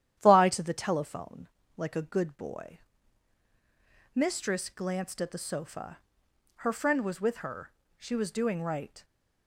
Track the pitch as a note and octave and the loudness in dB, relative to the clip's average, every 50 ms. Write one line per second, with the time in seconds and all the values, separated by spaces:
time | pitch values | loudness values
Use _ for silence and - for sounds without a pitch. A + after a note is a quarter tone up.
0 | _ _ _ _ - G#3 G3 F#3 F#3 F#3 - - E3 E3 D#3+ - - - F3+ D3 | _ _ _ _ 10 10 10 10 10 6 2 0 -4 -4 -6 -4 -2 0 0 0
1 | C#3+ - - - E2 - - - F2+ - _ _ _ _ _ - - - - D#3+ | -2 -6 -10 -12 -12 -12 -14 -18 -18 -20 _ _ _ _ _ -8 -8 -4 -4 -6
2 | D#3 - - G3 F3+ D#3 C#3+ - - C#2+ - G1+ G1+ G1+ - - - _ _ _ | -6 -2 -2 -2 -2 -2 -6 -10 -10 -10 -10 -10 -12 -14 -20 -20 -20 _ _ _
3 | _ _ _ _ _ _ _ _ _ _ _ _ _ _ _ _ _ _ _ - | _ _ _ _ _ _ _ _ _ _ _ _ _ _ _ _ _ _ _ -20
4 | _ _ _ B3 C#4+ F#4 F4 - - A3 F#3+ F3+ - - _ - F#3 F#3 F#3 F#3 | _ _ _ 0 0 2 0 -2 -2 -2 -2 -2 -4 -10 _ -6 -4 -2 -2 -2
5 | F#3 - - - F3 F3 - F3 - - F3 D3 - - - - - - - - | -4 -6 -4 -6 -6 -6 -6 -10 -6 -6 -6 -6 -6 -8 -12 -12 -12 -12 -14 -18
6 | _ _ _ _ _ _ _ _ _ _ _ - - A#3 A3+ - - D4 D4 C#4 | _ _ _ _ _ _ _ _ _ _ _ -4 -4 -4 -2 0 0 2 2 2
7 | G#3+ F#3+ F3+ F3+ G3 A#3 A#3 - - C#3 A#2+ F2 F2 - _ _ _ _ _ _ | 0 -2 -4 0 -2 -2 -2 -2 -8 -8 -8 -10 -14 -16 _ _ _ _ _ _
8 | - - A#3+ A3+ G#3+ E3+ - A3+ A#3 A#3 F#3 E3 E3 E3+ D#3+ C#3+ C#3+ - _ - | -8 -6 -2 -2 -2 -2 -2 -2 -2 0 -2 -2 -2 -2 -4 -4 -6 -10 _ -20
9 | - _ _ _ _ _ _ _ _ | -20 _ _ _ _ _ _ _ _